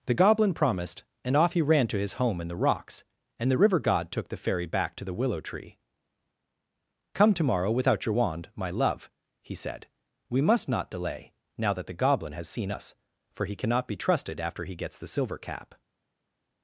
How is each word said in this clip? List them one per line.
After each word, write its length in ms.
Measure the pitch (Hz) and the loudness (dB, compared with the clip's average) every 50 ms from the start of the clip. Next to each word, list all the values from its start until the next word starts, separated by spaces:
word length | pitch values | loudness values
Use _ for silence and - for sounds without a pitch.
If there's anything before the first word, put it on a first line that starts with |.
| _ | _
The 80 | - 123 | -2 2
Goblin 400 | - 180 208 220 214 214 202 170 | 4 6 6 6 4 2 0 2
promised 480 | - 160 127 104 90 87 - - - _ _ _ _ _ | 2 2 2 2 0 -2 -4 -6 -10 _ _ _ _ _
and 140 | 127 135 | 0 2
off 160 | 147 165 170 | 4 2 4
he 100 | - 175 | 2 0
ran 260 | 151 139 160 147 123 | 2 4 4 4 4
to 120 | 110 - 98 | 2 0 -2
his 140 | 101 101 - | -2 -2 0
home 260 | - 127 120 98 87 | 0 0 0 2 0
in 80 | 85 | -4
the 80 | 85 85 | -4 -2
rocks, 480 | 92 127 143 110 82 - - - - _ _ _ _ _ _ _ | 0 0 0 0 0 -4 -10 -12 -12 _ _ _ _ _ _ _
and 140 | - 117 131 | -2 0 2
the 60 | 131 | 4
River 220 | 131 190 214 196 151 | 4 4 4 4 2
God 320 | 113 110 98 85 85 - | 2 2 2 2 0 -2
took 180 | - 113 98 - | -4 -6 -4 -4
the 80 | 107 | -10
Fairy 280 | - - 113 98 87 87 | -4 -2 -2 0 0 -2
back 300 | 85 - 98 90 82 _ | -2 -2 -2 -2 -2 _
to 80 | - 95 | -8 -8
the 100 | 90 90 | -6 -4
willow 280 | 98 127 131 95 80 | -2 -2 -2 -2 -4
tree. 360 | 73 - - 78 - 104 - _ _ _ _ _ _ _ _ _ _ _ _ _ _ _ _ _ _ _ _ _ _ _ _ _ _ _ | -6 -8 -10 -10 -12 -14 -20 _ _ _ _ _ _ _ _ _ _ _ _ _ _ _ _ _ _ _ _ _ _ _ _ _ _ _
"Come 220 | _ - 202 226 196 | _ 4 4 4 6
tomorrow 360 | - 160 131 101 90 90 104 | 4 2 2 2 2 2 0
without 360 | 113 123 127 135 110 95 - | 0 2 2 2 2 2 0
your 100 | 117 | 0
wand, 360 | 104 117 117 90 80 85 85 - _ | 2 2 2 0 0 -4 -8 -10 _
my 140 | 104 95 90 | -6 -6 -4
love," 400 | 87 110 135 104 - - - - _ _ _ _ _ _ | -2 0 0 0 -2 -4 -10 -20 _ _ _ _ _ _
he 140 | _ - 95 | _ -8 -6
said; 320 | - - 69 58 58 - _ _ _ _ _ _ _ _ _ | -4 -4 -4 -6 -8 -14 _ _ _ _ _ _ _ _ _
"we 140 | 120 131 | 0 2
must 260 | 143 175 233 226 - - | 4 4 4 2 2 0
not 220 | 123 95 - _ | -2 -2 -2 _
delay, 420 | - 90 87 82 71 - - - _ _ _ _ _ | -6 -4 -4 -4 -4 -6 -12 -18 _ _ _ _ _
now 160 | - 110 104 | -2 0 0
that 140 | 98 92 85 | 0 -2 -4
the 80 | - 90 | -8 -4
Goblin 380 | 87 127 135 143 104 85 76 | 0 2 2 2 0 -2 -8
has 140 | 76 85 85 | -6 -6 -4
seen 240 | - - 127 101 | -4 -2 -2 -2
us, 280 | 95 101 - - - - _ _ _ _ _ _ _ | -4 -4 -6 -6 -10 -10 _ _ _ _ _ _ _
for 140 | _ - 101 | _ -6 -4
he 100 | 87 104 | -4 -2
cannot 320 | - - 113 120 127 123 | -2 0 0 0 0 0
be 80 | - 107 | -4 -6
trusted 440 | - - - 180 143 - - 80 80 | -2 2 2 2 2 0 -4 -6 -4
after 240 | 82 85 - - 85 | -4 -4 -4 -6 -8
he 100 | 82 92 | -6 -6
gets 240 | 85 90 80 - | -6 -6 -8 -6
the 100 | - 87 | -8 -6
silver 300 | 85 - 143 131 104 85 | -4 -2 -2 -2 -2 -4
cap." 380 | - - - 78 - - _ - _ _ _ _ _ _ _ _ _ _ _ _ _ _ _ _ _ | -8 -8 -8 -10 -10 -10 _ -20 _ _ _ _ _ _ _ _ _ _ _ _ _ _ _ _ _